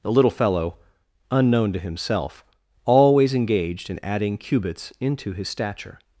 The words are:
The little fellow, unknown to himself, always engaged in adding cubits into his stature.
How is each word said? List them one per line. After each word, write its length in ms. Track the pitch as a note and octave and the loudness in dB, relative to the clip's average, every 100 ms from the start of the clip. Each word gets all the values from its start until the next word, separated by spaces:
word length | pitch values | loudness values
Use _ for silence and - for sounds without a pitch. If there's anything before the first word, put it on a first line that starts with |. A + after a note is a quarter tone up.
The 80 | G2+ | 2
little 200 | A#2+ B2+ | 2 2
fellow, 460 | - A2+ F2+ E2+ - _ _ _ _ _ | 2 0 0 -4 -8 _ _ _ _ _
unknown 440 | C3+ B2+ A#2 G#2+ | 2 4 2 0
to 60 | F2+ | -2
himself, 640 | F2+ E2+ - F#2 C#2 - _ _ _ _ | -6 -8 -4 -4 -4 -12 _ _ _ _
always 480 | - B2+ C#3 C#3+ C3+ | 4 6 6 6 2
engaged 560 | C3 A2+ G#2 E2+ F2 - | 0 0 0 0 -6 -10
in 100 | F#2 | -10
adding 340 | G2 G#2 G#2 G#2 | -6 -4 -4 -6
cubits 540 | - C3+ F#2+ E2+ - _ | -2 -2 -2 -8 -16 _
into 340 | C3+ C#3 G#2 | -4 -4 -6
his 140 | F#2 F#2+ | -8 -8
stature. 520 | - G#2 G2+ F#2+ - _ _ | -6 -8 -8 -16 -20 _ _